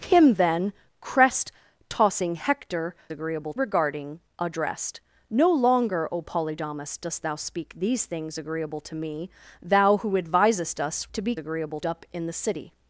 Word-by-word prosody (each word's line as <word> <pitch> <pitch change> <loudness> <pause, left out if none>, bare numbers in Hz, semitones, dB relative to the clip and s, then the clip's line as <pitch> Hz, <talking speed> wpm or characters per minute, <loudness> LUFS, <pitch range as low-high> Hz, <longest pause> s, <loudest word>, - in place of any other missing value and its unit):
Him, 325 - +8
then, 180 +2 +2 0.3
crest 260 -1 +4 0.4
tossing 190 -6 +2
Hector 175 - -2
agreeable 155 -1 -5
regarding, 150 - -1 0.2
addressed: 165 -2 -3 0.3
"No 320 +10 +5
longer, 240 - +3
O 175 - -3
Polydamas, 155 -3 -5
dost 170 -1 -5
thou 155 -1 -3
speak 160 +1 -7
these 225 +4 0
things 160 -2 -7
agreeable 155 -1 -5
to 160 +1 -11
me, 160 +3 -7 0.3
thou 200 +3 +6
who 195 -2 0
advisest 180 0 +2
us, 150 +3 -3
to 220 - -4
be 240 +3 -1
agreeable 155 -1 -5
up 165 0 -4
in 175 -1 -6
the 165 - -5
city. - - -4
170 Hz, 145 wpm, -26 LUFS, 155-205 Hz, 0.4 s, Him